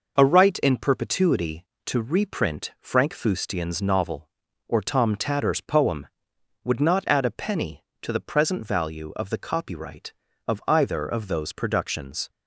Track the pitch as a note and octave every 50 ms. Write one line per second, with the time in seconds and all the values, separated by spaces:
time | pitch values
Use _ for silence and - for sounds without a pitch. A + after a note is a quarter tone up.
0 | _ _ _ - C#3 C#3 D#3+ F3+ G3 G3+ F#3 - - C#3 C3 B2 - C#3 B2+ -
1 | A#2 - - - F#3 F3 C3+ F#2+ F2 D#2+ D#2 D#2+ _ _ _ _ _ - - A#2+
2 | A2 A#2+ D#3 G3 G#3 - - - A#2 E2+ D2+ - - - - _ _ - - B2+
3 | C3+ D#3+ - - - A2+ F#2+ - - - - F2 E2+ E2+ E2+ E2+ G2 G2 G2 F#2+
4 | F2 E2+ D#2+ C#2+ - _ _ _ _ _ _ _ _ - A#2+ G#2+ F#2+ - - C3+
5 | A#2+ A2 G#2+ - - - C#3+ C#3+ B2 G2+ E2+ - _ - - D3+ C#3 G#2 E2 D2+
6 | D2 - _ _ _ _ _ _ _ _ _ _ _ B2 A#2+ A2+ C#3+ D#3+ F3+ F#3+
7 | - - D3 C#3 B2 A#2+ - - - - G#3 F3 G#2 D#2 D#2+ - _ _ _ _
8 | - - A2 G#2+ _ - - D3 D#3 - F#3 - A2 - G#2 F2+ E2 D#2+ D#2+ D#2
9 | D#2 D#2 - - G#2+ G2 A#2 - - - - E3 - - F2 D2+ D#2 D2 - D2+
10 | - - _ _ _ _ _ _ _ - A2 G2+ - - D#3 D#3+ C#3+ - F2+ D#2
11 | D2+ - - A#2 G#2+ F#2 F2+ D#2+ D2+ - - - - G#2+ G#2+ F#2+ D#2+ - - -
12 | C#2 C2+ C2 - - - _ _ _